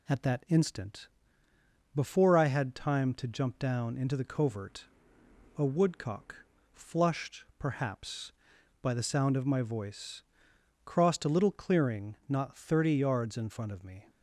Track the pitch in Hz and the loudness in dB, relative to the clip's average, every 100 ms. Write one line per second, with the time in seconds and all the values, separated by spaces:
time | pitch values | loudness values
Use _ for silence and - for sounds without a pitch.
0 | - 139 135 127 - 165 151 - 98 - | -2 -2 0 -2 2 4 4 -4 -12 -14
1 | - _ _ _ _ _ _ _ _ 143 | -20 _ _ _ _ _ _ _ _ -4
2 | 135 185 185 175 151 139 135 - 147 139 | 0 4 6 8 6 2 -2 -4 -2 2
3 | 131 123 123 110 131 - 131 123 117 127 | 0 -2 -6 -2 -4 -2 -2 -2 -4 -4
4 | 127 135 127 - 147 104 98 - - _ | -2 -2 -4 0 0 -2 -12 -16 -20 _
5 | _ _ - - - - 139 143 196 170 | _ _ -20 -20 -16 -2 -2 2 0 0
6 | 123 101 - - - _ _ - - 165 | -10 -10 -12 -20 -20 _ _ -20 -6 2
7 | 170 - - - - _ 143 104 123 95 | 2 0 -10 -14 -20 _ -8 -4 -6 -6
8 | - - - _ _ _ _ _ 131 120 | -14 -14 -14 _ _ _ _ _ -4 -2
9 | 113 147 139 135 131 131 113 113 101 - | -2 0 2 0 0 -2 -2 -4 -6 -10
10 | - - _ _ _ _ _ _ - - | -16 -16 _ _ _ _ _ _ -4 2
11 | 175 160 147 160 202 - - 180 131 107 | 2 2 0 2 2 0 2 4 4 -2
12 | 101 107 - 135 135 - - 160 160 143 | -8 -12 -4 -2 -2 -10 0 2 4 4
13 | 139 127 113 117 110 - 110 98 92 95 | 2 2 0 -4 -6 -6 -8 -8 -12 -18
14 | - _ | -20 _